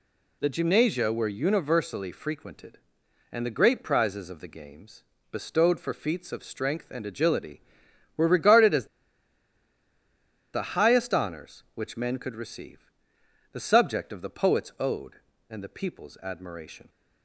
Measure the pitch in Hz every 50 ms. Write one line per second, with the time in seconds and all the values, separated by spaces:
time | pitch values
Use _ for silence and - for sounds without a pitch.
0 | _ _ _ _ _ _ _ _ 139 147 131 170 170 165 185 214 254 226 131 123
1 | 113 107 113 117 113 107 101 101 135 185 214 196 147 143 160 170 - - - 101
2 | 98 92 82 - - 151 156 - - 98 - - - - - _ _ _ _ _
3 | _ _ _ _ _ _ - 120 120 123 107 123 175 233 269 - - - 147 123
4 | 113 104 90 101 90 85 90 78 87 82 80 82 73 71 71 78 101 107 - -
5 | _ _ _ _ _ _ - 107 - - - 160 165 175 175 143 - 135 120 -
6 | - 147 165 185 - - - 110 - - - - 135 135 151 165 - _ 135 123
7 | 104 104 90 - 151 170 143 98 - 78 73 - _ _ _ _ _ _ _ _
8 | _ _ _ - 160 160 - 165 139 202 214 233 220 208 160 135 117 - _ _
9 | _ _ _ _ _ _ _ _ _ _ _ _ _ _ _ _ _ _ _ _
10 | _ _ _ _ _ _ _ _ _ _ - - 98 - - 175 202 233 247 247
11 | 240 - - 160 117 92 82 76 71 - - - _ _ _ - 110 - - 117
12 | 120 123 127 127 - 131 117 110 117 - - - 87 65 - _ _ _ _ _
13 | _ _ _ _ _ _ _ _ _ _ _ 127 - - 214 233 214 139 113 98
14 | - - 107 90 87 95 _ - - 190 147 107 - - _ _ 131 135 113 76
15 | 67 64 - - _ _ _ _ _ _ 113 104 95 98 _ - 196 185 - -
16 | 78 73 - - - 95 92 85 92 90 85 82 80 76 - - - - _ _
17 | _ _ _ _